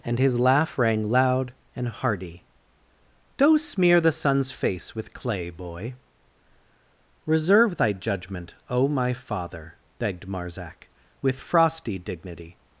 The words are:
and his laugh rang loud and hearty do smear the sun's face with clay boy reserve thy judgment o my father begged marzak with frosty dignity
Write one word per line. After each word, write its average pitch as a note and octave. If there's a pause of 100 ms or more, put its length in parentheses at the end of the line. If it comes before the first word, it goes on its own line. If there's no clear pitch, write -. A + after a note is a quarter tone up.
and A#2
his B2+
laugh C3
rang A2
loud B2+ (220)
and B2
hearty F#2 (920)
do D#4
smear F3
the D#3+
sun's C#3
face -
with -
clay F#2+
boy F2 (1300)
reserve F3
thy A2
judgment F#2 (140)
o B2+
my B2+
father F2 (220)
begged F#2
marzak F2+ (320)
with C3
frosty D#3
dignity E2+ (240)